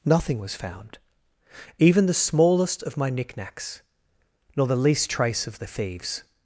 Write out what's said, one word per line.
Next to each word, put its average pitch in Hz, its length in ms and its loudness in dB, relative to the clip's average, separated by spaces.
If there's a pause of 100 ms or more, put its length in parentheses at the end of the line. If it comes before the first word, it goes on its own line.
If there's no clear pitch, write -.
Nothing 151 360 2
was 98 160 -10
found, 98 420 -12 (800)
even 175 300 6
the 180 60 0
smallest 175 720 2
of - 140 -8
my 139 120 -2
knickknacks, - 760 -10 (760)
nor 139 100 2
the 127 80 2
least 143 340 2
trace 117 360 -2
of 107 140 -14
the - 80 -12
thieves. - 560 -8 (220)